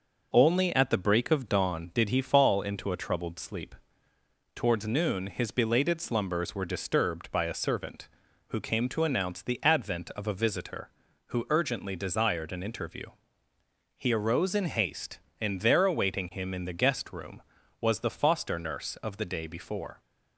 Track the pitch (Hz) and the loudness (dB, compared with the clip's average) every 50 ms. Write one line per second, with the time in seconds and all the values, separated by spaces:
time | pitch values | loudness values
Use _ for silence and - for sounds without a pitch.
0 | _ _ _ _ _ _ - 123 135 160 175 185 185 180 - 123 135 - - 101 | _ _ _ _ _ _ 8 8 8 8 6 4 2 2 4 2 4 4 2 0
1 | 92 104 104 117 120 - 160 143 123 - 107 98 95 92 87 82 85 87 - 120 | 4 4 4 4 4 2 0 0 2 2 2 2 2 2 0 -4 -6 -4 0 0
2 | 113 101 123 131 127 - - 139 139 120 101 101 95 101 104 - - 98 90 - | 0 2 0 -2 0 4 4 6 6 6 4 2 0 -2 -4 -4 -2 -2 -2 -2
3 | - - 95 85 87 85 85 - - - 107 90 80 - - - _ _ _ _ | -2 -2 -2 -2 -2 -6 -6 -8 -10 -8 -8 -8 -8 -8 -14 -20 _ _ _ _
4 | _ _ _ _ _ _ _ _ _ _ _ - - 120 117 107 104 107 113 143 | _ _ _ _ _ _ _ _ _ _ _ 0 2 2 2 2 0 -2 0 0
5 | 175 156 110 92 92 101 - - 120 110 - - 117 113 117 123 143 165 170 165 | 0 0 0 -2 -4 -4 -2 -2 -4 0 0 0 2 2 2 2 2 2 -2 -2
6 | - - 120 107 98 92 87 85 87 - - 98 95 87 90 - - - - 151 | -2 -2 0 0 0 0 0 -2 -2 -2 -2 -4 -2 -2 -4 -4 -2 0 0 2
7 | 113 90 82 85 - - - 87 85 82 82 - - 143 123 95 - - - - | 2 0 -2 -6 -8 -2 -2 0 0 0 -2 -2 -2 -2 -2 -2 -4 -8 -10 -14
8 | - - _ _ _ _ _ _ _ _ - 110 - - 113 110 120 127 - - | -18 -20 _ _ _ _ _ _ _ _ -6 -6 -2 0 0 0 0 0 0 0
9 | 160 156 131 101 92 92 90 - - - 127 - - 147 160 143 104 98 92 87 | 0 0 0 0 -2 -2 -6 -6 -4 -4 -6 0 2 2 2 2 0 -4 -4 -4
10 | 87 - - - 98 107 98 92 113 113 101 95 - - - 87 82 - _ _ | -4 -8 -8 -4 -4 -4 0 0 0 0 0 -2 -6 -8 -10 -10 -12 -12 _ _
11 | _ _ _ _ _ _ - 120 113 - 147 165 165 - 123 101 92 98 95 85 | _ _ _ _ _ _ -4 -4 0 2 0 0 0 -2 -4 -6 -4 -6 -6 -4
12 | 101 92 - 107 113 107 90 82 80 78 92 87 90 107 117 - 85 78 - 80 | -4 -2 0 2 2 2 0 -2 -4 -6 -6 -6 -6 -6 -6 -6 -8 -8 -8 -10
13 | - - - _ _ _ _ _ _ _ _ _ _ _ _ _ _ _ _ _ | -12 -12 -14 _ _ _ _ _ _ _ _ _ _ _ _ _ _ _ _ _
14 | - 123 117 110 104 110 117 143 180 185 190 208 190 156 - 117 101 90 - - | 0 2 2 2 2 2 2 2 2 0 0 -2 -2 0 0 0 0 0 -2 -10
15 | - - - - _ _ _ _ 110 104 98 92 101 113 135 170 190 196 165 120 | -12 -12 -14 -18 _ _ _ _ -2 -2 -2 2 4 4 4 6 4 2 2 2
16 | 101 95 87 101 92 90 - 101 92 92 95 90 90 90 87 82 127 - - - | 0 0 0 -2 -6 -6 -6 -6 -4 -4 -4 -4 -4 -4 -2 2 2 2 2 0
17 | - - - 85 - - - - - _ _ _ _ _ _ _ - 113 110 - | -10 -10 -10 -10 -10 -10 -14 -16 -18 _ _ _ _ _ _ _ 2 2 2 2
18 | - 113 - - - 151 170 - - - 90 85 82 80 73 69 - - - - | 0 -2 0 2 4 4 4 2 0 -4 -4 -2 -2 -4 -6 -4 -6 -8 -10 -6
19 | - 107 95 - 107 87 90 82 80 80 92 82 - - 107 98 80 - - - | -6 -6 -4 -4 -4 -4 -2 -4 -4 -6 -8 -10 -8 -6 -6 -6 -6 -8 -10 -14
20 | _ _ _ _ _ _ _ | _ _ _ _ _ _ _